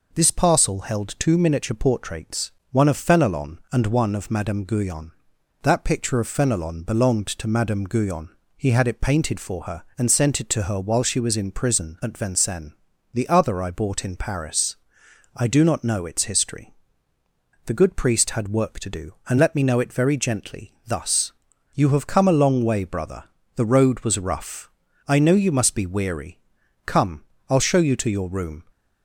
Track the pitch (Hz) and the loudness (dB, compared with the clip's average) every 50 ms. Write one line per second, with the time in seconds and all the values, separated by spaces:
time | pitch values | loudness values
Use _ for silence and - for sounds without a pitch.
0 | _ _ _ 160 165 - - - - 175 165 151 - - 98 98 - - 110 104 | _ _ _ 0 0 0 2 2 4 4 4 4 2 0 -2 -8 -6 -6 -4 -4
1 | 104 101 - _ - 160 165 175 175 165 147 131 - - 120 - - 139 120 - | -4 -6 -8 _ 0 2 4 4 4 2 2 0 -2 -6 -4 0 2 2 2 0
2 | - - 87 80 - _ - - - - _ _ _ _ - 127 143 147 135 - | -4 -10 -12 -12 -12 _ -8 -8 -8 -10 _ _ _ _ 2 4 4 4 2 0
3 | - - 170 170 147 107 87 73 73 73 82 - - _ - 131 117 104 110 123 | 2 2 4 4 4 2 0 -4 -8 -10 -14 -18 -14 _ -2 0 0 2 2 0
4 | 117 104 101 104 - - 110 104 101 110 101 101 98 90 113 107 101 90 85 78 | 0 0 -2 -4 -4 -4 -4 -2 -2 -2 -2 -4 -4 -2 -2 -2 -2 -4 -6 -10
5 | 80 80 _ _ _ _ _ _ _ _ _ _ - 139 170 170 _ - 165 - | -12 -16 _ _ _ _ _ _ _ _ _ _ 2 2 2 2 _ -2 -2 -2
6 | - - 135 120 107 - - - 143 135 117 92 80 82 85 82 87 - 110 110 | -2 -2 -2 -2 -2 -2 -2 0 0 2 0 -2 -4 -6 -8 -8 -4 -2 2 2
7 | 123 127 120 107 98 - - - - 110 110 117 117 104 107 98 98 92 - 113 | 4 4 2 0 -2 -4 -8 -6 -2 -2 0 0 0 0 -2 -4 -4 -2 0 0
8 | 107 98 87 80 78 - _ _ _ _ _ _ - 131 117 123 127 120 107 _ | 0 0 -4 -6 -10 -14 _ _ _ _ _ _ 0 2 2 4 2 2 0 _
9 | - 135 139 156 151 - 113 - - - 98 85 - - 85 85 - - _ - | 0 2 2 2 2 0 -4 -8 -6 -8 -8 -8 -8 -10 -10 -12 -14 -16 _ -2
10 | 123 117 - - 143 143 135 - 120 - - 117 101 - 104 98 95 101 113 120 | 0 0 2 2 2 2 2 -2 -4 -4 -4 -4 -2 -2 -4 -4 -2 0 0 0
11 | 123 - - 131 117 117 110 110 98 98 - - - 123 117 - 85 80 82 - | 0 0 -2 -2 -2 0 -2 -2 -4 -6 -4 -2 -2 0 0 0 -2 -4 -8 -8
12 | - 113 98 - 110 98 90 - - - 92 85 76 76 - _ _ _ _ _ | -8 -8 -6 -6 -8 -4 -2 -2 -2 -2 -4 -10 -12 -14 -18 _ _ _ _ _
13 | _ _ - 120 127 - 175 180 180 127 98 90 92 90 90 - 110 101 98 - | _ _ -4 -4 0 4 2 4 4 2 -2 -2 -4 -6 -4 -4 -4 -4 -2 -4
14 | - 98 90 - - - 101 87 78 78 - - - - - _ _ _ _ _ | -6 -8 -8 -8 -8 -6 -6 -6 -8 -4 -4 -4 -4 -4 -6 _ _ _ _ _
15 | _ - - _ _ _ _ - 120 113 117 147 160 170 147 - - 117 113 98 | _ -20 -20 _ _ _ _ -4 -2 2 4 4 4 4 2 0 -2 -2 -2 -2
16 | 87 82 - - - - 95 - - - - - - - _ _ _ _ _ _ | -4 -6 -4 -4 -4 -2 -2 -2 -2 -2 -8 -16 -16 -20 _ _ _ _ _ _
17 | _ _ _ _ _ _ _ _ _ _ _ _ _ - 113 - 180 180 - - | _ _ _ _ _ _ _ _ _ _ _ _ _ -6 4 4 4 4 4 0
18 | - 131 117 107 - - - 117 104 98 101 110 110 - _ - - 101 92 82 | 0 2 2 2 0 0 -2 -6 -6 -2 -2 -2 -2 -4 _ -12 -10 -8 -10 -10
19 | 78 80 - _ _ - 127 123 156 156 - 151 139 131 123 123 123 117 - - | -10 -12 -16 _ _ 0 4 4 4 4 2 0 0 2 2 0 0 -2 -2 -2
20 | 127 135 147 127 - 127 113 98 _ - - 92 107 - _ _ _ 113 113 85 | 0 0 0 0 -2 -4 -4 -4 _ -14 -16 -16 -18 -20 _ _ _ -6 -6 -6
21 | - - - - - - _ _ _ _ _ _ _ _ _ 135 143 139 139 143 | -4 -2 -2 -2 -2 -4 _ _ _ _ _ _ _ _ _ 2 2 4 4 0
22 | - - - 196 190 190 170 143 143 139 131 127 117 113 113 104 95 87 - 85 | 0 2 2 4 6 6 6 6 4 4 4 2 2 2 0 0 -2 -4 -6 -6
23 | 78 71 65 - - _ _ _ _ _ _ - 120 107 127 135 135 131 123 - | -6 -8 -10 -16 -16 _ _ _ _ _ _ -4 0 2 4 4 4 4 2 0
24 | - 117 104 104 90 92 82 - - - - - - _ _ _ _ _ _ _ | -2 -2 -2 -2 -2 -4 -6 -6 -6 -14 -16 -16 -18 _ _ _ _ _ _ _
25 | _ - 143 143 151 160 180 202 196 190 147 127 120 - - 113 98 87 92 101 | _ 2 4 4 6 6 6 6 4 2 2 2 0 0 0 -2 -4 -2 -2 -2
26 | 98 95 87 76 71 82 - _ _ _ _ _ _ _ _ _ _ - - 170 | -2 -2 -4 -6 -8 -12 -16 _ _ _ _ _ _ _ _ _ _ 0 2 2
27 | 123 92 78 - - _ _ _ _ _ 131 135 - - - 180 165 143 127 - | 2 2 -4 -12 -16 _ _ _ _ _ 2 2 2 4 2 2 4 2 0 0
28 | - 117 101 101 92 87 92 95 90 80 76 76 - _ _ _ _ _ _ _ | 0 -2 -2 -2 -4 -4 -4 -6 -6 -6 -8 -12 -16 _ _ _ _ _ _ _